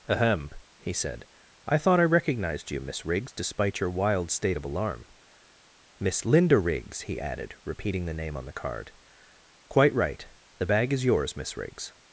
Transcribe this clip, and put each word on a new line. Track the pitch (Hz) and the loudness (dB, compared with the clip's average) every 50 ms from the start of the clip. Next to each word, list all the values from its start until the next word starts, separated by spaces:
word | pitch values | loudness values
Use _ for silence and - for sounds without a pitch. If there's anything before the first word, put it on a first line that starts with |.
| _ - | _ 0
"Ahem!" | 107 - 117 113 107 82 71 73 - - - _ _ _ | 2 4 4 4 2 0 -2 -8 -12 -14 -16 _ _ _
he | - - 87 | -8 -6 -4
said. | - - 76 62 58 - _ _ - - _ _ _ - | -2 -4 -4 -6 -8 -14 _ _ -20 -20 _ _ _ -2
"I | - 147 | 0 0
thought | 147 - 190 180 175 | 2 4 4 6 6
I | 170 | 6
recognized | 165 165 165 - - 131 117 95 82 76 73 - - | 6 4 4 4 2 -2 0 -2 -2 -4 -4 -6 -6
you, | 73 67 | -6 -6
Miss | 67 67 - - - | -4 -6 -8 -6 -2
Riggs, | 76 85 98 123 135 | 0 -2 -2 -2 -4
despite | - - 87 - - - 104 101 - - | -8 -6 -6 -6 -2 0 0 0 0 -2
your | 101 90 | -2 -2
wild | 90 92 98 104 104 92 87 85 | 0 0 2 2 2 0 0 -2
state | - - - 98 90 | -4 -2 0 0 0
of | 73 71 | 0 -4
alarm. | 71 71 87 110 107 69 57 55 - - _ _ _ - _ _ _ _ _ _ _ _ _ _ _ _ _ | -4 -4 -2 -2 -4 -4 -8 -12 -20 -20 _ _ _ -20 _ _ _ _ _ _ _ _ _ _ _ _ _
'Miss | 98 95 - - - | -2 -2 -2 0 2
Linda | 113 135 160 180 170 147 107 | 4 6 6 8 8 6 6
Riggs,'" | 85 85 78 65 - - - - | 6 2 -2 -2 -4 -8 -12 -10
he | - - 85 60 | -8 -6 -6 -6
added, | 65 73 64 - - - - - _ | -4 -6 -6 -6 -8 -12 -12 -12 _
repeating | 78 78 - - 107 92 92 87 | -8 -8 -4 -4 -4 -2 -2 -4
the | 82 | -4
name | 80 80 80 80 73 | -4 -4 -6 -6 -6
on | 71 65 | -8 -10
the | 67 | -10
card. | - - - 69 58 55 52 - - - - - - - - - - _ _ _ _ _ _ _ | -12 -8 -8 -6 -8 -8 -10 -14 -18 -20 -20 -20 -20 -20 -20 -20 -20 _ _ _ _ _ _ _
"Quite | - 131 139 151 | 4 4 4 6
right. | - 127 92 76 69 - - - - - _ _ - - | 4 2 0 0 -2 -8 -14 -18 -20 -20 _ _ -6 -4
The | 92 | 0
bag | 90 104 107 120 131 | 2 2 2 2 2
is | 139 131 127 | 0 0 4
yours, | 127 110 78 69 65 - | 4 4 4 2 -2 -4
Miss | 69 67 - - | -8 -8 -8 -8
Riggs." | 58 50 50 - - - - - - _ _ | -8 -10 -10 -10 -14 -16 -16 -16 -20 _ _